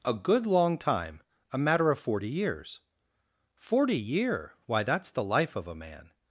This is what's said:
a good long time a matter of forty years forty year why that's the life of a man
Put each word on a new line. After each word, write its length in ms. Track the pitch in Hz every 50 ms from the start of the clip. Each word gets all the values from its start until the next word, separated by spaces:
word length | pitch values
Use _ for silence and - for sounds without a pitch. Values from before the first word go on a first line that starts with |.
| -
a 100 | 131 113
good 340 | 104 - 175 208 254 226
long 300 | 214 185 180 175 170 170
time 440 | - - 151 127 90 85 80 78 80 _ _ _ _ _ _
a 60 | -
matter 340 | 131 147 151 160 170 165 156
of 80 | 139
forty 320 | - - 123 107 101 98 107
years 520 | 135 175 208 175 90 76 78 - - - _ _ _ _ _ _ _ _ _ _ _ _ _ _ _
forty 420 | _ - - 226 262 285 254 220
year 580 | 131 104 107 135 190 240 262 185 95 76 - - _ _
why 160 | - 113 107
that's 260 | 104 127 147 185 - -
the 160 | - 135 104
life 320 | 98 104 135 165 - -
of 100 | 101 85
a 80 | 85 82
man 380 | 80 80 80 76 73 73 - _ _ _ _